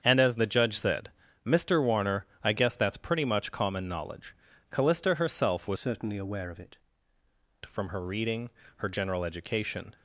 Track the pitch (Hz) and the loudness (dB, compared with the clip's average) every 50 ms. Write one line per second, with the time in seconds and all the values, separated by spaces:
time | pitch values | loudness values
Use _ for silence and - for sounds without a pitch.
0 | - 123 131 131 131 127 117 113 113 107 - 123 117 113 104 - - 104 80 - | 6 6 6 6 6 4 4 2 0 2 4 4 4 4 0 0 0 0 0 0
1 | - - _ _ _ _ _ _ _ 113 147 170 - - 185 160 135 120 110 104 | -6 -12 _ _ _ _ _ _ _ 0 0 0 2 2 2 2 4 4 2 2
2 | 101 101 98 101 - _ _ _ - 101 110 107 123 120 - - 110 98 - - | 2 0 0 -2 -4 _ _ _ 0 0 2 4 2 2 4 2 0 0 0 -4
3 | - - 170 165 147 123 107 104 - - - - 110 98 95 95 92 90 90 80 | -4 -2 -2 0 0 0 0 0 -2 -4 -2 -2 0 0 0 -2 -4 -4 -6 -6
4 | 78 - - - - - - _ _ _ - _ _ _ - - 135 151 170 - | -8 -8 -12 -14 -16 -20 -20 _ _ _ -20 _ _ _ -2 2 2 4 2 2
5 | - 190 175 147 170 156 - - 135 104 90 87 - - 98 - - 127 113 - | 2 0 0 2 0 -2 0 0 2 2 0 0 -2 -4 -4 -2 -2 -4 -4 -4
6 | - 107 104 101 98 98 101 98 92 87 85 87 90 - - _ _ _ _ _ | -4 -6 -4 -4 -6 -6 -6 -6 -6 -8 -10 -12 -16 -18 -20 _ _ _ _ _
7 | _ _ _ _ _ _ _ _ _ _ _ _ - - _ - 98 90 78 95 | _ _ _ _ _ _ _ _ _ _ _ _ -20 -8 _ -6 -6 -4 -6 -6
8 | 90 90 98 107 113 113 113 113 120 120 _ _ - - _ _ - 98 - 104 | -6 -4 -2 -2 0 -2 -2 -2 -6 -10 _ _ -20 -20 _ _ -6 -4 -2 -2
9 | 98 95 92 90 87 85 82 87 - - 117 110 104 - - 101 87 95 - _ | -2 0 0 -2 -2 -2 -4 -8 -6 -2 -2 -2 -2 -2 -6 -8 -10 -12 -18 _